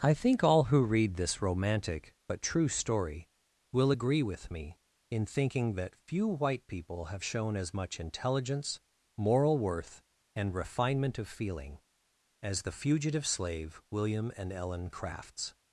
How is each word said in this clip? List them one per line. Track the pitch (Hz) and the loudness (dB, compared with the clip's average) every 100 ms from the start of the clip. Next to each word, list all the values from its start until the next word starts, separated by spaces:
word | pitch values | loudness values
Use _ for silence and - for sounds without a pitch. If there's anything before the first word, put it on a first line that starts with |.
I | 135 | 4
think | 151 247 254 | 4 4 6
all | 160 160 | 8 6
who | 123 143 | 8 6
read | 117 110 110 | 6 4 4
this | 87 87 - | 2 -2 0
romantic | 98 90 101 107 95 78 - _ - | 0 2 2 0 -2 -6 -8 _ -8
but | - | -6
true | - 170 156 | -2 0 2
story | - - 110 82 78 - _ _ _ _ | 0 0 0 0 -6 -14 _ _ _ _
will | 123 135 | 2 4
agree | 131 120 151 | 4 2 2
with | 117 87 - | 2 -4 -8
me | 85 78 - _ _ _ | -8 -10 -14 _ _ _
in | 113 | -2
thinking | 104 - 135 135 117 | 0 0 0 0 0
that | 95 90 _ - | -2 -6 _ -6
few | 170 | -2
white | 220 160 143 127 - | -2 0 -2 -2 -6
people | 92 82 87 82 | -10 -8 -8 -6
have | 98 | -6
shown | - 117 110 101 | -4 -2 -2 -2
as | 92 | -2
much | 101 92 - | -4 -6 -6
intelligence, | 82 - 127 135 127 143 - - _ _ _ - | -8 -4 -2 -2 -2 -4 -4 -10 _ _ _ -2
moral | 104 123 147 147 | 4 4 4 4
worth, | 101 87 - - _ _ _ 110 | 2 -2 -6 -18 _ _ _ -2
and | 101 | -2
refinement | 90 - - 123 135 135 - | -2 -4 -2 0 0 -2 -4
of | 107 | -10
feeling | - 104 82 69 71 _ _ _ _ _ _ | -6 -6 -4 -8 -16 _ _ _ _ _ _
as | 104 95 | -6 -4
the | 95 | -4
fugitive | - 139 156 151 151 143 | -4 0 2 0 -2 -2
slave | - 87 82 80 - _ | -2 -2 -4 -6 -12 _
William | 104 107 107 113 - | -2 0 0 -2 -4
and | 92 | -6
Ellen | 92 90 87 87 | -4 -4 -4 -6
Crafts. | - 87 82 - - - _ _ | -6 -8 -8 -12 -12 -12 _ _